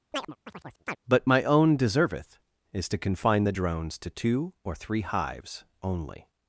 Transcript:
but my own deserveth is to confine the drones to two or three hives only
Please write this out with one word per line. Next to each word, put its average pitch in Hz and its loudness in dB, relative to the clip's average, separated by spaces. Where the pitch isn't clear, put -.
but 123 4
my 131 4
own 151 6
deserveth 120 0
is 95 -6
to 101 -2
confine 104 2
the 101 2
drones 85 -4
to 85 -10
two 131 -2
or 85 -8
three 110 -4
hives 76 -8
only 80 -6